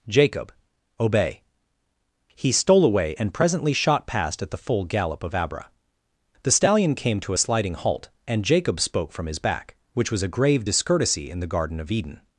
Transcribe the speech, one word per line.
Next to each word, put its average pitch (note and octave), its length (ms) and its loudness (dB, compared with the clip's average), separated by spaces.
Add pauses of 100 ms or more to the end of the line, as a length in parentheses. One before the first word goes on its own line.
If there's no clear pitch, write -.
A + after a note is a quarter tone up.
Jacob A2 440 2 (480)
obey. G#2 420 0 (920)
He C3+ 160 -2
stole F#3+ 320 6
away F#2+ 340 2
and G#2+ 160 -2
presently D#3 400 0
shot - 340 0
past E2 340 -4
at - 80 -6
the - 80 -8
full G2+ 280 -2
gallop F2 380 -4
of E2+ 100 -6
Abra. F2 360 -4 (760)
The C3 80 0
stallion F#3+ 440 4
came G#2+ 260 -2
to F#2+ 120 -4
a F2+ 60 0
sliding G#2+ 360 0
halt, - 360 -4 (180)
and A2 180 -2
Jacob C#3 340 2
spoke - 320 -4
from E2+ 140 -8
his D#2 140 -6
back, - 360 -4 (180)
which A#2 180 -2
was G2 100 -2
a F#2+ 60 -2
grave B2 380 2
discourtesy G#2 680 0
in F2 80 -6
the F2 80 -4
Garden D#2+ 320 -2
of D#2+ 120 -8
Eden. F2 300 -4 (180)